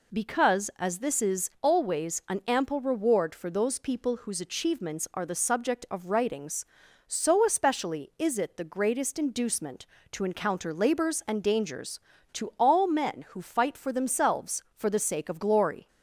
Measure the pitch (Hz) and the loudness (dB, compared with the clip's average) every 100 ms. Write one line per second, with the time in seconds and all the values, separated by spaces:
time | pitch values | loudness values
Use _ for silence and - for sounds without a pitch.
0 | _ 202 214 - 277 190 202 - 185 180 | _ -6 -4 4 4 4 -2 -4 -4 -2
1 | 269 - 202 185 - _ 285 349 226 151 | -2 0 0 0 -4 _ 2 4 2 -2
2 | 165 - - 190 - 247 269 285 262 240 | -2 -6 -4 -6 0 0 0 -2 -2 0
3 | 220 220 165 - 180 185 247 - - 247 | 4 4 4 -4 -4 0 0 -2 -4 -4
4 | 247 233 - 190 175 - 330 311 170 156 | -2 -4 -6 -8 -6 -4 -2 -2 -4 -6
5 | - - 170 175 - 240 240 240 - 196 | -6 -6 -6 -2 0 0 0 -6 -6 -10
6 | 175 214 247 139 147 - - _ - _ | 0 0 0 -4 -8 -8 -10 _ -20 _
7 | _ - - 381 453 - 277 254 180 156 | _ -2 4 4 4 4 2 2 -4 -6
8 | 139 _ 320 226 165 - 160 185 208 240 | -8 _ -2 0 -4 -6 -10 0 0 0
9 | 269 - 294 233 240 - 147 123 - _ | -4 -2 -2 0 -2 -2 -4 -12 -18 _
10 | _ - 190 180 202 185 175 160 233 320 | _ -4 -4 -2 -2 -2 -6 0 2 2
11 | 320 302 - 214 202 220 190 127 - - | 0 -2 -4 -2 2 0 -2 -6 -10 -14
12 | _ _ _ - 220 - 247 339 381 302 | _ _ _ -10 -8 2 4 6 4 2
13 | 277 - - 185 - - 247 - 269 254 | 0 -4 -12 -14 -4 0 0 0 -4 -2
14 | 262 - 269 165 - - _ _ 214 208 | -2 2 2 2 -4 -8 _ _ 0 0
15 | - 156 - 165 202 214 175 - - _ | 0 -2 -4 -4 2 4 4 -2 -16 _